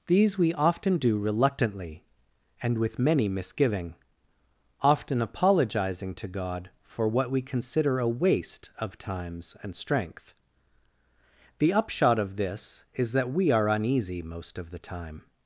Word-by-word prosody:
These 195 +3 +5
we 170 -3 +3
often 170 +4 +2
do 120 -8 +2
reluctantly 105 - 0 0.6
and 120 -1 0
with 110 +1 -2
many 135 -3 +3
misgiving, 95 - -1 0.9
often 140 -3 +3
apologizing 105 - +1
to 110 -2 -7
God 90 -1 -6
for 110 -1 -2
what 125 +3 0
we 135 -1 +1
consider 130 +2 0
a 120 - +1
waste 120 - 0
of - - -6
times 85 -2 -7
and - - -8
strength. - - -3 1.3
The 155 +4 +4
upshot 160 - +4
of 100 -2 -3
this 100 -3 -4
is 125 -2 -1
that 130 -1 +1
we 175 0 +3
are 110 -3 +3
uneasy 105 -4 0
most 85 +1 -10
of 85 -2 -9
the 90 - -10
time. 80 -2 -11
115 Hz, 140 wpm, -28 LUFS, 95-140 Hz, 1.3 s, These